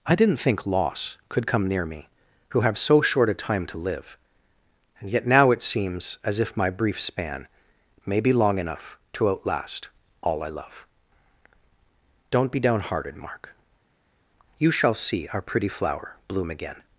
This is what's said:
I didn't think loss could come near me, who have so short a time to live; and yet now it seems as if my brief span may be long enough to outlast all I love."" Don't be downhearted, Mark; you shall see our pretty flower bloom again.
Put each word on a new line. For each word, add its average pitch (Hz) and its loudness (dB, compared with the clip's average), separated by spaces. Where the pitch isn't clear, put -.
I 127 4
didn't 202 4
think - 0
loss 92 0
could 117 -2
come 104 0
near 92 0
me, 78 -12
who 117 2
have 110 2
so 151 6
short 123 2
a 104 0
time 95 -2
to - -10
live; 82 -8
and 101 -12
yet 110 -2
now 131 6
it 113 2
seems 92 -4
as 104 -2
if 113 -2
my 95 0
brief 98 -2
span 73 -8
may 101 0
be 127 2
long 107 4
enough 82 -8
to 107 2
outlast - -4
all 78 -2
I 78 -6
love."" - -12
Don't 127 2
be 143 -2
downhearted, 95 0
Mark; - -16
you 160 4
shall 131 2
see 87 -2
our 101 -4
pretty 101 -2
flower 73 -4
bloom 95 -2
again. 76 -10